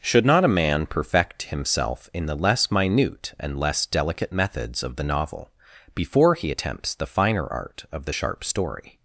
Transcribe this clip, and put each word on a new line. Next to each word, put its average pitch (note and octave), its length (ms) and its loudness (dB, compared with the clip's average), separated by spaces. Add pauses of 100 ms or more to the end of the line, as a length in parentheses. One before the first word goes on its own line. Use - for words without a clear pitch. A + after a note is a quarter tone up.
Should A#2 220 4
not D#3+ 180 6
a B2 120 4
man D2+ 320 2
perfect - 560 0
himself C#2 680 -4
in E2+ 140 -6
the D2+ 80 -2
less F#2+ 380 0
minute G2 680 0
and C#2 200 -6
less D2 260 0
delicate E2 480 -2
methods C#2 480 -2
of B1+ 140 -6
the D2 80 -4
novel D2 480 -4 (420)
before D3 400 4
he E2 180 -2
attempts - 460 -6
the D2+ 120 -6
finer G2 420 0
art - 420 -8
of C#2+ 140 -8
the D2 80 -4
sharp - 340 -4
story? - 480 -4 (140)